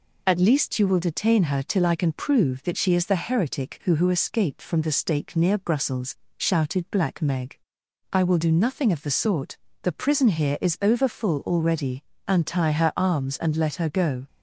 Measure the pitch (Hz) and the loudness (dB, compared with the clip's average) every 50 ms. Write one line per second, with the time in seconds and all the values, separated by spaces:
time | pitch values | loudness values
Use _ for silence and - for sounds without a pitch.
0 | _ _ _ _ _ 190 180 180 180 202 262 285 - - - - 208 190 190 180 | _ _ _ _ _ 0 2 4 4 4 4 2 0 -4 0 0 0 2 2 0
1 | 170 175 - - - 220 226 220 175 139 139 135 139 - - 202 175 175 170 - | 0 -2 -4 0 0 2 4 4 2 2 0 -2 -4 -2 0 0 2 2 2 2
2 | 180 165 - - - - 285 254 175 131 127 131 _ 180 - - - 185 175 175 | 0 -2 -2 -2 -2 0 2 2 2 2 0 -4 _ -6 -4 -2 0 2 2 2
3 | 170 - 190 170 - - 247 240 175 135 - - 131 - - - - 180 170 147 | 2 0 -2 -2 0 -2 -2 -2 -2 -2 -4 -6 -6 -8 -10 -6 0 0 2 2
4 | 175 180 180 - - - - 233 202 147 - - - - - 160 151 156 151 - | 2 0 0 -2 -4 -4 -2 -2 -2 -2 -4 -8 -8 -2 -2 0 0 0 -4 -4
5 | - - 147 147 143 - - 160 170 180 208 202 _ - 160 139 - - 131 127 | -2 -2 -2 -2 -4 -2 0 0 2 2 0 -2 _ -2 -2 -2 -2 -4 -4 -6
6 | 123 - - _ - - _ _ - - 190 165 156 - - 190 170 _ - 196 | -6 -8 -12 _ -20 -20 _ _ -4 0 0 0 0 0 -2 -4 -4 _ -2 -2
7 | 165 135 - - 156 143 135 131 127 - - _ _ _ _ _ _ _ _ _ | -2 -2 -2 -2 -2 -2 -2 -2 -6 -10 -14 _ _ _ _ _ _ _ _ _
8 | _ _ - 190 185 175 180 165 165 165 160 165 208 254 - - 294 220 175 143 | _ _ 0 0 2 2 2 2 2 2 2 2 2 0 -2 0 0 0 0 0
9 | - 147 - - - 220 190 147 139 - - _ - - - _ - 185 - - | -2 -6 -4 -2 -2 -2 -2 -2 -4 -8 -12 _ -20 -20 -20 _ -6 -6 -4 -2
10 | - 277 294 - 277 226 165 151 151 139 143 - - 175 - _ - 202 233 226 | -2 -2 0 2 2 2 2 2 0 0 0 0 -2 -4 -2 _ 0 0 2 2
11 | 269 247 - - - 196 156 143 - - 175 170 160 165 165 156 151 131 127 135 | 0 -2 -2 -2 -2 0 0 0 -2 0 0 0 2 0 0 0 -2 -4 -4 -6
12 | _ _ - - _ - 190 175 160 - - 180 165 156 151 151 165 160 - - | _ _ -20 -14 _ 0 0 0 0 0 -2 0 0 2 2 2 2 0 2 0
13 | 185 185 170 143 135 135 135 - - 156 151 160 160 151 - - 170 156 - 190 | 0 0 0 0 -2 -4 -4 -2 -2 -2 0 0 -2 -2 -2 -2 -4 -2 0 0
14 | 180 156 131 123 135 _ _ _ | 0 0 -2 -4 -6 _ _ _